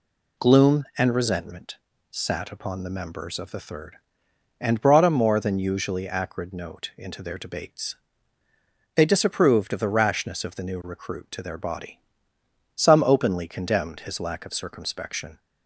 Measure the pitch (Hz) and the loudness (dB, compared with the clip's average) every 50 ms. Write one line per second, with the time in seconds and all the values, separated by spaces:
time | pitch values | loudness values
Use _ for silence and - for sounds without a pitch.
0 | _ _ _ _ _ _ _ _ - 123 131 135 139 139 147 147 135 - _ - | _ _ _ _ _ _ _ _ 6 8 8 10 8 8 6 2 -2 -6 _ 0
1 | 123 127 117 123 120 110 98 87 82 82 87 87 - - - _ _ _ _ _ | 2 2 2 0 0 0 -2 -4 -4 -8 -14 -14 -16 -18 -20 _ _ _ _ _
2 | _ _ - - - - 95 82 95 - 107 - - 104 92 95 90 92 92 95 | _ _ -10 -8 -4 -4 -4 -4 -6 -10 -14 -10 -8 -8 -8 -6 -6 -6 -6 -6
3 | 90 82 80 - 82 87 - - 90 - - 98 - - 87 76 80 85 - _ | -8 -8 -10 -10 -10 -10 -10 -10 -10 -10 -12 -14 -12 -12 -12 -12 -12 -14 -20 _
4 | _ _ _ _ _ _ _ _ _ _ _ _ - 117 117 110 - 139 143 156 | _ _ _ _ _ _ _ _ _ _ _ _ -2 -2 -2 2 6 6 8 8
5 | 175 175 160 131 113 110 107 107 104 110 98 98 95 95 95 95 - - 95 92 | 8 6 4 4 4 4 4 2 2 0 0 0 0 0 -2 -2 -2 -4 -4 -4
6 | 92 95 92 95 95 - - - 87 92 95 90 87 82 80 - - - _ - | -6 -4 -4 -4 -4 -4 -6 -10 -10 -10 -10 -10 -10 -10 -12 -12 -14 -16 _ -14
7 | 98 95 - - 92 87 85 - - 87 87 85 85 - _ - - - - _ | -12 -12 -12 -10 -10 -10 -10 -10 -10 -10 -10 -10 -10 -12 _ -12 -12 -12 -12 _
8 | _ _ _ _ _ _ _ _ _ _ _ _ _ _ _ _ _ _ _ - | _ _ _ _ _ _ _ _ _ _ _ _ _ _ _ _ _ _ _ 2
9 | 156 160 202 - - 196 - - 185 143 120 110 98 - 110 92 113 101 104 110 | 4 4 4 0 0 -2 0 4 4 6 6 4 2 -2 -6 -4 -2 0 2 2
10 | 107 104 98 - - - - - - 85 - - 92 92 92 90 87 87 87 _ | 2 2 0 -4 -8 -8 -10 -8 -10 -10 -8 -8 -6 -6 -6 -6 -8 -10 -12 _
11 | - - 92 92 - _ - - 92 92 80 82 82 85 82 80 - - - _ | -10 -10 -10 -10 -10 _ -14 -12 -10 -10 -10 -8 -6 -6 -6 -8 -10 -16 -18 _
12 | _ _ _ _ _ _ _ _ _ _ _ _ _ _ _ - - 165 156 156 | _ _ _ _ _ _ _ _ _ _ _ _ _ _ _ 2 6 8 8 8
13 | 139 131 139 131 - 110 92 87 87 82 - 92 92 90 110 95 82 82 80 - | 8 4 4 4 4 0 0 -2 -6 -8 -8 -8 -2 0 0 0 0 -4 -10 -12
14 | - - - - 90 85 85 - - - - - - 85 - - 85 - - - | -12 -10 -8 -6 -6 -6 -6 -8 -10 -10 -10 -10 -10 -10 -12 -10 -12 -10 -10 -10
15 | 80 - - - - - 78 _ _ _ _ _ _ | -12 -10 -10 -10 -10 -12 -18 _ _ _ _ _ _